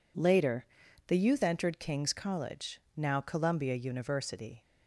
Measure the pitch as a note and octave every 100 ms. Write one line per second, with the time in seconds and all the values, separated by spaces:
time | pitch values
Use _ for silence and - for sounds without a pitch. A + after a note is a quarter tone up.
0 | _ - E3+ F#3+ D3 A#2+ - _ - -
1 | - F3+ G#3 C#4 F3+ E3+ F3 E3 - C#3+
2 | C#3+ - G3+ F#3 B2+ - - - _ -
3 | D3+ C#3 - D#3+ E3 E3+ C3+ B2+ B2+ B2+
4 | B2 C#3 - F#2 A2 A2+ _ _